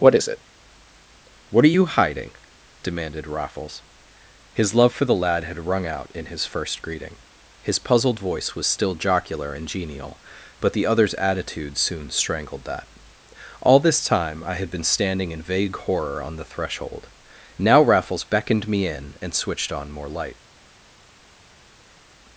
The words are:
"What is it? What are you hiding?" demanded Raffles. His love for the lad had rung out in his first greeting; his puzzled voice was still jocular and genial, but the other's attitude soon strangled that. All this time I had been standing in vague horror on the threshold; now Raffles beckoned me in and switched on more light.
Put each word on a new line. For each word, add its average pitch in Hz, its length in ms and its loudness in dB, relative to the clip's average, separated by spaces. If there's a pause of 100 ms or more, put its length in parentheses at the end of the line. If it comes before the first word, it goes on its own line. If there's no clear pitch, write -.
"What 135 140 10
is - 120 4
it? 107 140 -6 (1080)
What 113 120 8
are 165 140 8
you 185 100 6
hiding?" 76 460 0 (520)
demanded 78 440 -6
Raffles. 76 560 -8 (680)
His 104 200 0
love 120 200 6
for - 100 -2
the 117 180 2
lad 85 220 2
had 82 240 -8
rung 92 180 0
out 76 300 -6
in 80 120 -8
his 85 180 -6
first - 360 -6
greeting; 80 360 -10 (460)
his - 160 -2
puzzled 120 420 2
voice 87 340 -4
was 85 120 -4
still 95 300 -2
jocular 80 580 -2
and 78 160 -10
genial, 76 520 -8 (380)
but - 140 0
the 98 120 0
other's 107 280 4
attitude 85 640 -4
soon 76 320 -4
strangled 76 560 -4
that. - 240 -8 (720)
All 135 180 6
this 160 240 2
time 80 400 -2
I 87 120 -4
had 92 140 -4
been 85 140 -6
standing 95 480 0
in 80 100 -8
vague 95 360 -2
horror 76 440 -2
on 73 140 -8
the 80 100 -10
threshold; - 640 -8 (500)
now 117 240 6
Raffles 98 440 4
beckoned 107 420 0
me 101 180 0
in 71 360 -8
and 90 120 -6
switched - 380 -4
on 73 220 -6
more 73 160 -10
light. 76 260 -6 (2000)